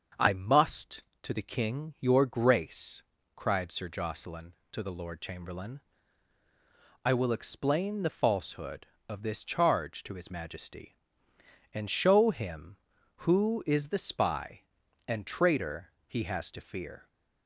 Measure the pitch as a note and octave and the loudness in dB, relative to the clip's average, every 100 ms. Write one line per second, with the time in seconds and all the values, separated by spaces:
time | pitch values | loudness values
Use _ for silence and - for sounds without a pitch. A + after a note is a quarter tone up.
0 | _ - A2+ F#2+ G2 C#3+ D#3 - - - | _ 2 2 2 6 6 6 0 -8 -14
1 | _ _ - A2 - - A2 C3 D#3 - | _ _ -6 -6 -4 -2 -2 -4 -8 -2
2 | B2+ B2+ C3 - A#2+ B2 - - - - | 4 6 4 4 6 6 2 -8 -8 -10
3 | _ _ _ - - G2 F2 - F2+ G2 | _ _ _ -4 0 0 -2 -8 -8 -4
4 | E2+ E2 F2+ E2 E2+ _ _ - G2 F2 | -4 -4 -10 -10 -14 _ _ -8 -6 -6
5 | E2+ E2+ - F2+ F2 F2 G2+ C#3 _ _ | -8 -8 -10 -10 -8 -8 -8 -10 _ _
6 | _ _ _ _ _ _ _ _ _ _ | _ _ _ _ _ _ _ _ _ _
7 | B2+ B2+ B2+ A2+ - - C#3 D3+ G3 G#3 | 0 2 2 -2 -4 -4 0 0 -2 -4
8 | F3 - A#2+ G2 - - C#2+ - - _ | -4 2 2 2 -2 -6 -8 -10 -16 _
9 | - G2+ A2 G#2 - - E3+ A#2 D2+ - | -12 -8 -6 -6 -6 2 2 2 -2 -12
10 | - F#2 - D2+ D#2+ D#2 - - - _ | -10 -10 -8 -10 -10 -10 -10 -12 -16 _
11 | _ _ _ _ _ _ _ G#2+ G#2 - | _ _ _ _ _ _ _ -8 -4 2
12 | F3+ G3+ A3+ E3 G2 D#2+ D#2+ G2 _ _ | 6 8 6 2 -6 -6 -14 -20 _ _
13 | _ _ - F#3+ G#3+ A3+ - D3 D3 G3+ | _ _ 2 4 4 -2 0 0 0 -2
14 | - - F#2+ C#2+ - - _ _ _ _ | -2 2 2 2 -6 -14 _ _ _ _
15 | - A2+ G2 - F3 C#3+ E2 D2+ - _ | -6 -4 -4 2 2 4 -2 -6 -10 _
16 | _ A#2+ F#2 F2+ - - - F#2+ D2+ - | _ -4 -2 -4 -6 -10 -10 -8 -8 -12
17 | _ _ _ _ | _ _ _ _